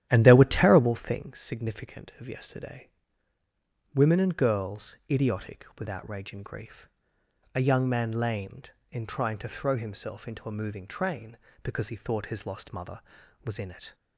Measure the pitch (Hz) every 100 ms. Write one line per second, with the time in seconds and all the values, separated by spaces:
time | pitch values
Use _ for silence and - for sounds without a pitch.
0 | _ 120 117 127 131 - 185 185 120 117
1 | - - - - - 117 113 107 - -
2 | - - 127 - - - - 131 - _
3 | _ _ _ _ _ _ _ _ _ 131
4 | 147 175 190 170 123 104 95 104 - -
5 | _ 135 135 92 - - - - 104 92
6 | - 101 98 101 98 104 - - - _
7 | _ _ _ _ _ 131 131 131 131 120
8 | 113 113 117 107 98 127 - _ _ 123
9 | 110 - 117 107 113 - 139 131 110 98
10 | 110 101 - 110 113 107 107 101 90 -
11 | 185 135 110 117 _ _ - - 107 110
12 | - 110 - 110 - 98 - 90 92 90
13 | _ - - _ 117 101 98 - - _
14 | _